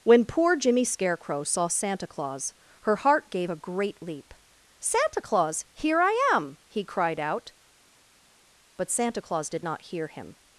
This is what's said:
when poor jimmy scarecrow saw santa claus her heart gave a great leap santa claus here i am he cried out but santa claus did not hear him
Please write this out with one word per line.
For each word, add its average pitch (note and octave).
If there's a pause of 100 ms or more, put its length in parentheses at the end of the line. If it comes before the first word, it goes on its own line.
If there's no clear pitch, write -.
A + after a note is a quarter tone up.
when A#3
poor E4+
jimmy B3+
scarecrow E3+
saw F3
santa F#3+
claus C#3 (280)
her G#3+
heart C#4+
gave F3
a E3+
great F#3+
leap D#3+ (460)
santa -
claus E3
here D#4
i A4+
am D3 (100)
he G3+
cried E3
out D#3 (1200)
but F#3
santa A#3
claus D#3+
did E3
not D#3+
hear D#3+
him F#2 (220)